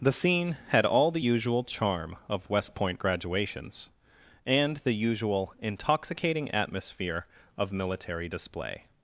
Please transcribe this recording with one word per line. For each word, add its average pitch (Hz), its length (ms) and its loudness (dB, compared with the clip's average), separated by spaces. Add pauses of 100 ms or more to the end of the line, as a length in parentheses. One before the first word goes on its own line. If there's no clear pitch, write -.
The 135 80 6
scene 175 460 2 (120)
had 113 140 6
all 131 280 6
the 165 100 -2
usual 120 460 2
charm 85 540 -2 (120)
of 101 220 -4
West 104 240 0
Point 92 240 0
graduations, 92 880 -2 (560)
and 143 320 2
the 131 160 0
usual 107 680 0
intoxicating 151 920 -2
atmosphere 92 760 -4 (320)
of 101 160 -2
military 92 560 -4
display. 71 600 -10 (160)